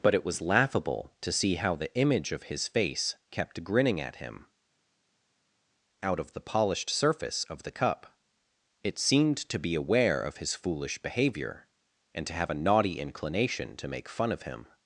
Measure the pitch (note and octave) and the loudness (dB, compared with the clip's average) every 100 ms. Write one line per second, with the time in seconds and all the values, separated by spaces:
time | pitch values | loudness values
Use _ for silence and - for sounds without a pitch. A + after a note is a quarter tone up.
0 | G#2+ F#2+ F2+ E2+ E2+ G#2 C3+ G2+ D2+ A1 | 6 4 0 -4 4 4 4 0 0 -4
1 | - _ - - G2+ E2+ F#2+ D#2+ D#2 B2 | -6 _ -4 0 0 2 0 -2 -2 0
2 | C#3+ A#2+ D2+ D2+ - D2 - A#2 F2+ C2+ | 2 2 0 -8 -6 -6 -2 0 0 -2
3 | - - _ - E2+ - E2+ G#2+ C3+ F2 | -6 -6 _ -6 -4 -6 0 2 4 2
4 | C2 - B1+ G#1+ - _ _ _ _ _ | -4 -8 -12 -12 -20 _ _ _ _ _
5 | _ _ _ _ _ _ _ _ _ _ | _ _ _ _ _ _ _ _ _ _
6 | F#2+ E2+ D#2 - - A2 G#2 F2 - - | -2 -2 -4 -12 -4 0 2 0 -2 0
7 | D3 D#3+ C2 - - D#2+ - - B2 - | 2 0 -4 -6 -8 -8 -10 0 0 0
8 | - _ _ _ _ _ _ _ G#2 - | -10 _ _ _ _ _ _ _ -6 -2
9 | - C3+ D3+ C#3 - G2 E2+ D#2+ C#2+ A#2 | 4 6 6 2 -2 -4 0 0 4 4
10 | A2+ C#2 B1 - D2+ - F#2 D#2 C#2 - | 4 2 -2 -6 -8 -4 -2 -2 -4 -6
11 | - - C#3 D#2+ A#1 - _ _ _ _ | -4 0 0 0 -8 -10 _ _ _ _
12 | _ - D#2+ E2+ E2+ D2+ F2 G#2+ G#2 D2 | _ -8 -6 -4 -2 0 4 4 4 -2
13 | C#2+ - D#2 F2+ B2 - B1+ - C#2 C2+ | -8 -6 -4 0 0 -2 -8 -8 -8 -8
14 | - - A#2 E2+ D2+ A#1+ - _ | -8 -4 -2 -2 -6 -12 -16 _